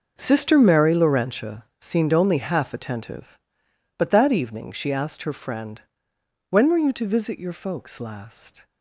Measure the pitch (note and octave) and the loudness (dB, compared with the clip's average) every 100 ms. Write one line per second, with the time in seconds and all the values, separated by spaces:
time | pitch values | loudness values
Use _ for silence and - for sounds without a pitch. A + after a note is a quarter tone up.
0 | _ - - C#4+ - D4+ A3 D#3 D#3 E3+ | _ -12 2 2 4 6 6 6 4 4
1 | D#3+ C3+ B2+ - G#2+ G#2+ _ _ - E3+ | 2 2 -2 -8 -12 -14 _ _ -4 0
2 | D#3 D#3+ G3 D#3 C3 E3 - - - A#2+ | 2 2 2 0 0 -4 -4 -10 -8 -8
3 | - A#1+ - _ _ _ _ _ _ _ | -8 -14 -16 _ _ _ _ _ _ _
4 | E3+ G3+ C#4+ G#3+ A#2+ A2 A#2 - C#3+ C3+ | 2 4 4 0 -2 -8 -12 -8 -4 -4
5 | D3+ - D#3 C#3 - A2+ A2 G#2+ _ _ | -6 -8 -10 -8 -8 -8 -8 -14 _ _
6 | _ _ _ _ _ G3 C#4+ E4+ D4 B3+ | _ _ _ _ _ 2 4 2 0 -2
7 | G#3+ A3+ G#3+ - F3+ E3+ G3 D#3+ - - | -2 -2 -4 -8 -10 -8 -8 -10 -12 -12
8 | A#2 G#2 G#2 - - - _ _ | -12 -12 -16 -20 -20 -20 _ _